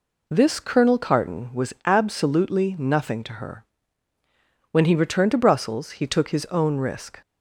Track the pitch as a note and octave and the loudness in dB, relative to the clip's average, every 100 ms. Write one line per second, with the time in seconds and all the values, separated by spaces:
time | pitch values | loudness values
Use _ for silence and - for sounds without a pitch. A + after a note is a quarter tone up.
0 | _ _ _ D#3 D4 - - B3+ A#3+ B3 | _ _ _ 2 2 2 0 4 4 2
1 | - B2+ G2 F2 A#2+ B2 B2+ - - G3+ | 2 0 0 -8 -8 -6 -6 -4 2 2
2 | G#3+ - D3 D#3 F#3+ F#3+ F#3+ F#3 C3 D3+ | 2 -2 0 0 0 -2 -2 -2 0 0
3 | - A2+ A2+ G#2+ G2 - _ _ _ _ | 0 -8 -8 -12 -12 -14 _ _ _ _
4 | _ _ _ _ _ _ _ D#3+ E3 D#3+ | _ _ _ _ _ _ _ 2 2 2
5 | D#3+ - G3+ B3+ A#3 C#3+ - A2 - - | 0 0 0 2 2 2 -2 -8 -10 -8
6 | C#3+ - D3 D#3 - F3+ D#3 C#3+ C3 - | -2 -2 0 -4 -2 -2 0 -2 -4 -6
7 | - - _ _ | -14 -20 _ _